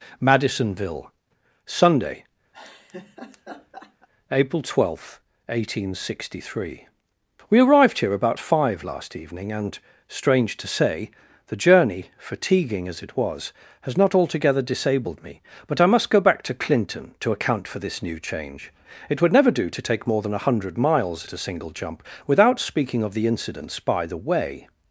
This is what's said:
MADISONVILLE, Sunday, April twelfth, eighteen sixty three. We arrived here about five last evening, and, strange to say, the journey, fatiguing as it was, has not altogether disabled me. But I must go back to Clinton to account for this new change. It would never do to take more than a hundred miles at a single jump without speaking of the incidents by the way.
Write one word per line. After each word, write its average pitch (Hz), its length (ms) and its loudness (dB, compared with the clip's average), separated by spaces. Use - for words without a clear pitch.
MADISONVILLE, 104 920 0
Sunday, 127 640 2
April 139 320 0
twelfth, - 560 -2
eighteen 107 460 -4
sixty - 420 -10
three. 87 520 -10
We 226 80 8
arrived 254 400 6
here 101 140 0
about 113 260 0
five 131 440 0
last - 320 -10
evening, 87 380 -10
and, 104 260 -6
strange 131 480 2
to - 120 -12
say, 101 440 -2
the 101 100 -8
journey, 120 600 4
fatiguing 110 720 -2
as 85 140 -10
it - 160 -8
was, 85 340 -4
has 131 160 -4
not 190 180 4
altogether 151 460 2
disabled 127 600 -2
me. - 200 -16
But 147 140 2
I 175 40 8
must 220 240 2
go 196 120 6
back - 220 4
to - 100 -6
Clinton - 680 -2
to 113 140 -2
account 104 340 -2
for - 120 -10
this 92 220 -6
new 82 180 -6
change. 71 520 -10
It 143 100 -2
would 170 140 4
never 262 180 6
do 101 180 -2
to - 120 -10
take - 260 -2
more 110 140 0
than 104 120 -4
a 101 120 -4
hundred 98 320 0
miles 117 480 0
at - 100 -14
a 90 60 -10
single 85 320 -8
jump 85 320 -10
without 214 320 4
speaking 123 440 -2
of 101 120 -6
the 110 120 0
incidents 78 520 -6
by 92 260 -2
the 85 120 -8
way. 92 500 -4